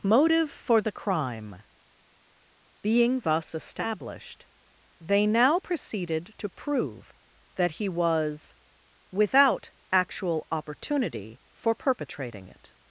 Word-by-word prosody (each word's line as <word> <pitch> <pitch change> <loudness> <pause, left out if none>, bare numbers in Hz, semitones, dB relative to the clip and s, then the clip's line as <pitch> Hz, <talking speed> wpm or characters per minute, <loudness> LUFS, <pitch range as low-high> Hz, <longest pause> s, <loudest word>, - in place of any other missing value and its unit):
Motive 310 +10 +5
for 230 -5 +2
the 220 - -2
crime 120 - -4 1.2
being 235 +4 +3
thus 160 -7 -1
established, 200 +6 -7 0.5
they 200 +5 +3
now 250 +10 +5
proceeded 200 - -4
to 205 - -5
prove 290 +8 -4 0.4
that 175 -2 +2
he 200 +6 -3
was 160 -3 -1 0.6
without 235 +8 +4 0.2
actual 180 -3 +1
opportunity 150 - -3
for 225 - 0
perpetrating 130 - -4
it. - - -21
195 Hz, 100 wpm, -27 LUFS, 160-235 Hz, 1.2 s, Motive